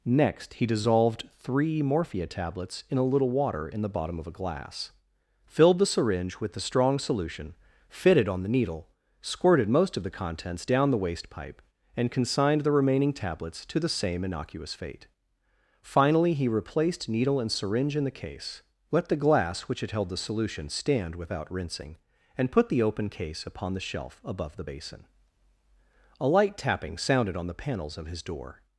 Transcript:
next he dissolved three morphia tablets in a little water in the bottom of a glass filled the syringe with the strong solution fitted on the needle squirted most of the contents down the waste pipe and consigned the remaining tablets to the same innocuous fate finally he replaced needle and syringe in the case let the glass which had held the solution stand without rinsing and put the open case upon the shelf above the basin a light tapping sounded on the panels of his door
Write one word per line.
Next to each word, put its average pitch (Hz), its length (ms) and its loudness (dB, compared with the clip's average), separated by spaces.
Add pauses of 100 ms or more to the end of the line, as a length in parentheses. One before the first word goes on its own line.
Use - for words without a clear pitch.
next 123 520 2
he 123 100 0
dissolved 113 640 2
three 151 520 -2
morphia 139 420 -2
tablets 90 640 -8
in 131 80 -2
a 131 80 2
little 131 240 2
water 123 380 -2
in 104 160 -6
the 104 60 -2
bottom 85 300 -4
of 80 60 -10
a 82 120 -12
glass - 540 -8 (540)
filled 175 320 6
the 196 80 4
syringe 92 540 0
with 107 140 -4
the - 60 -10
strong 131 380 2
solution 85 580 -4 (320)
fitted 156 400 6
on 92 140 -2
the 95 80 -2
needle 101 400 0 (320)
squirted 151 480 4
most 170 280 4
of 95 60 -4
the 90 80 -6
contents 87 540 -6
down 139 280 4
the 123 60 2
waste 87 320 -2
pipe - 320 -14 (360)
and 120 160 0
consigned 143 500 2
the 147 80 2
remaining 139 420 4
tablets 82 520 -6
to - 160 -2
the 165 80 -2
same 90 340 -2
innocuous 80 500 -6
fate - 360 -12 (760)
finally 160 540 4
he 135 140 0
replaced 156 600 0
needle 127 320 2
and 113 100 -2
syringe 127 460 0
in 143 80 0
the 131 60 -2
case - 500 -12 (300)
let 170 180 0
the 165 80 2
glass 139 460 2
which - 180 -6
had - 120 -6
held 101 180 -2
the 90 60 -4
solution 104 520 -4
stand 92 460 -2
without 85 360 -8
rinsing 82 460 -8 (400)
and 131 160 0
put 240 160 4
the 123 140 2
open 107 260 0
case - 380 -8
upon 92 260 -8
the 95 80 -4
shelf - 420 -10
above 92 340 -8
the 85 80 -10
basin - 440 -12 (1120)
a 131 60 0
light 196 300 4
tapping 82 420 -2
sounded 123 380 0
on 87 100 -4
the 87 80 -6
panels 95 420 -6
of 80 120 -10
his 85 140 -10
door 65 420 -12 (140)